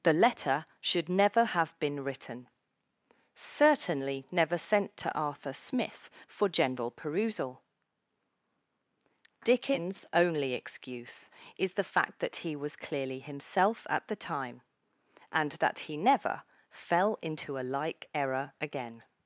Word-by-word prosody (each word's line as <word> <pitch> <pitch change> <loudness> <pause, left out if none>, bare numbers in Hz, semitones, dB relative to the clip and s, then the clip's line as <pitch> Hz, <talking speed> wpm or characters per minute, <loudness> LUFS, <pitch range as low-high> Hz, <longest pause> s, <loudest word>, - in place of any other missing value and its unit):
The 165 - +7
letter 155 - +4
should 175 -2 +1
never 205 +5 +5
have 165 -6 0
been 145 -2 -2
written, 125 -2 -7 0.9
certainly 140 - +3
never 170 -1 +3
sent 205 +3 +1
to - - -2
Arthur 145 -2 -3
Smith 250 - -2 0.2
for 205 - 0
general 130 -8 +1
perusal. 155 - -2 1.8
Dickens' 240 -6 +2
only 160 -7 +3
excuse 125 -1 -6 0.3
is 190 -1 0
the 200 - +1
fact - - 0
that - - -2
he 160 -3 -4
was 150 +2 -3
clearly 135 -3 -4
himself 185 +10 +1
at - - 0
the - - -3
time, - - -5 0.7
and 155 -2 +2
that - - +1
he 150 -2 -6
never 265 - +3 0.3
fell 190 +5 +1
into 155 -3 -2
a 130 - -4
like 140 +5 -4
error 135 -1 -1
again. 125 -7 -6
155 Hz, 125 wpm, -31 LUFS, 135-190 Hz, 1.8 s, The